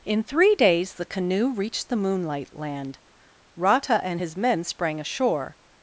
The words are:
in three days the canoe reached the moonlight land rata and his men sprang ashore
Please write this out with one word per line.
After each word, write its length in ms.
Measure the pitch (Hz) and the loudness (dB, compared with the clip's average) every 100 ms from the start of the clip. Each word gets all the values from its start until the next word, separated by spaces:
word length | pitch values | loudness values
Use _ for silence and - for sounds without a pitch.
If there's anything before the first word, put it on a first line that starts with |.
in 200 | - 214 | 0 -2
three 320 | 220 285 392 | 0 4 4
days 400 | 415 214 170 185 | 6 6 4 0
the 100 | - | -6
canoe 480 | 175 190 180 190 254 | -6 -2 0 0 0
reached 360 | 226 214 - - | -2 -4 -6 -4
the 60 | |
moonlight 580 | 226 196 190 165 143 - | -2 0 0 -2 -4 -8
land 460 | - 151 143 135 135 _ _ - _ _ | -10 -8 -6 -8 -12 _ _ -20 _ _
rata 460 | - 185 247 - 220 | -2 2 2 2 0
and 160 | 185 170 | 0 -4
his 200 | 170 165 | -4 -2
men 260 | 247 175 | 0 0
sprang 380 | 170 - 165 156 | -4 -4 -4 -4
ashore 560 | 147 - 254 151 147 - _ _ | -8 -2 0 0 -4 -12 _ _